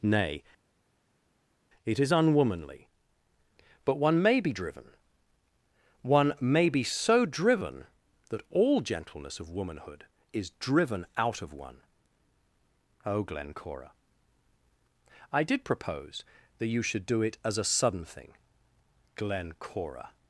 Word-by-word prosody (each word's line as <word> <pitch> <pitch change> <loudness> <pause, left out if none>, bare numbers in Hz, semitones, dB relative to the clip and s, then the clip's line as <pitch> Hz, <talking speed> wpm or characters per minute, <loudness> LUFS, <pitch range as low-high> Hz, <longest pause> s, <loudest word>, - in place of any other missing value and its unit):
"Nay, 105 -9 +1 1.4
it 110 +3 -2
is 140 +4 +3
unwomanly; 145 - +3 1.0
but 135 - +2
one 155 +4 +4
may 230 +5 +6
be 155 - -1
driven. - - -9 1.1
One 145 +2 +5
may 155 +7 +4
be 140 -5 +1
so 230 - +4
driven 230 +7 +1 0.4
that - - -7
all 275 -3 +4
gentleness 70 -2 -8
of 80 - -13
womanhood 85 -6 -10 0.3
is 100 -5 -5
driven 125 - +1
out - - -1
of 75 - -12
one." 70 -2 -16 1.3
"Oh, 105 0 -1
Glencora!" 75 -6 -11 1.4
"I 145 +2 +3
did 275 - 0
propose - - -6 0.3
that 115 - -3
you 115 +1 0
should 110 -4 -2
do 115 0 +1
it 110 0 -2
as 110 -1 -1
a 110 - -1
sudden 90 -3 +2
thing." - - -18 0.8
"Glencora!" 95 -6 -7
110 Hz, 115 wpm, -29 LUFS, -, 1.4 s, may